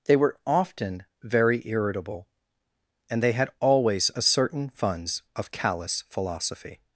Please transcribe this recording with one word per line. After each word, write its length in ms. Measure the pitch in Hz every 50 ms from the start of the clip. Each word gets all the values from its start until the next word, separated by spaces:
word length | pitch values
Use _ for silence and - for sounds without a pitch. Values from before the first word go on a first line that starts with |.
| _
They 100 | - 143
were 220 | 139 143 135 - _ _
often 600 | 139 147 175 190 - - - 117 95 92 92 95 _ _ _ -
very 420 | 110 113 117 113 117 120 117 -
irritable. 640 | 110 110 110 104 104 98 101 85 104 87 85 87 _ _ _ _ _ _ _ _ _ _ _ _ _ _ _ _ _
And 140 | 117 117 110
they 80 | 123
had 200 | 113 123 135 - _ _
always 520 | - 135 135 135 123 110 101 95 - - -
a 60 | 123
certain 480 | - - - 143 131 - - 143 143 135
funds 540 | _ - 117 101 90 85 85 85 - - _ _ _
of 160 | - - -
callous 520 | - - - 104 90 85 85 80 - - -
philosophy. 720 | _ - - 95 92 85 82 - - 98 - - - - _ _ _ _